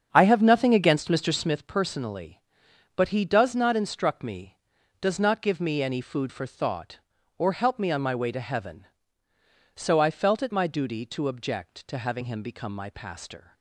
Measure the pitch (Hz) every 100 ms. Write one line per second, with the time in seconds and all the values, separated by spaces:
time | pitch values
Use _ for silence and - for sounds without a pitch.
0 | _ 151 190 226 220 233 254 220 170 151
1 | - 165 - 156 170 147 - 196 185 -
2 | 117 98 82 82 _ _ _ _ _ -
3 | 185 208 190 202 254 247 240 226 202 -
4 | 165 - 123 92 95 _ _ _ _ _
5 | 190 185 208 220 208 170 170 147 135 127
6 | - 147 135 - 135 - 135 90 80 -
7 | _ _ _ _ 180 180 247 254 190 143
8 | 135 127 120 123 123 127 95 82 _ _
9 | _ _ _ _ _ _ _ - - 160
10 | 156 - 196 220 262 202 175 147 131 113
11 | 120 - 143 123 - 107 - - - 131
12 | 120 120 123 110 107 - 107 101 101 -
13 | 98 85 - 85 _ _